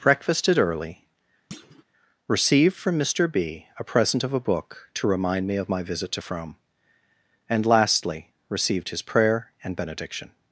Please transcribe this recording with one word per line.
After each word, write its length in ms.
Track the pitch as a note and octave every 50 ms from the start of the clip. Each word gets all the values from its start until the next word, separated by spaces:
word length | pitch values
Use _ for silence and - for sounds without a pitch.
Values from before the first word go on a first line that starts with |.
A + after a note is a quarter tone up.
Breakfasted 560 | - C#3 C#3 - - - E3 - - - F3+
early, 480 | D#3+ G#2 E2+ E2 D#2 D#2+ E2 - _ _ _ _ _ _ _ _ _ _ _ - - - _ - - _ _ _ _ _ _ _ _ _ -
received 480 | A2+ - - - D3 C#3 D3+ F#3 F#3
from 200 | - - G3 F3
Mister 300 | D#3 C#3+ - - - E3+
B 400 | E3+ D3+ F#2+ E2+ D#2+ D#2 E2 - _ _
a 60 | -
present 400 | - - - A#2+ A2 - - B2+
of 100 | C3 B2+
a 60 | C#3 C3
book 500 | B2 - F#2 D#2+ - _ - - - _
to 140 | _ - -
remind 420 | G#2+ F#2+ F#2 F#2 F2+ F#2 F#2+ F#2+ G2
me 80 | G2+
of 100 | G2 F#2+ F2
my 140 | F#2+ F#2
visit 300 | F2+ F2 F2+ E2 F#2+ -
to 80 | - G2+
Frome, 380 | - - F2+ E2+ E2 D#2 D2+ _ _ _ _ _ _ _ _ _ _ _ _ _ _ _ _ _ _ _
and 160 | A#2 A2 G#2+
lastly 680 | A2+ A#2 A2 G#2+ G#2 - - - F2+ D#2 D#2+ - _ _ _ _ _
received 400 | G2+ F#2+ - - G#2 F2+ E2+ -
his 100 | - -
prayer 500 | - - - A#2+ A2 A2 A2 A#2 A#2 _ _ _ -
and 100 | G2+ F2+
benediction. 580 | - F2+ D#2+ D#2 - E2+ - - - - - _ _ _ _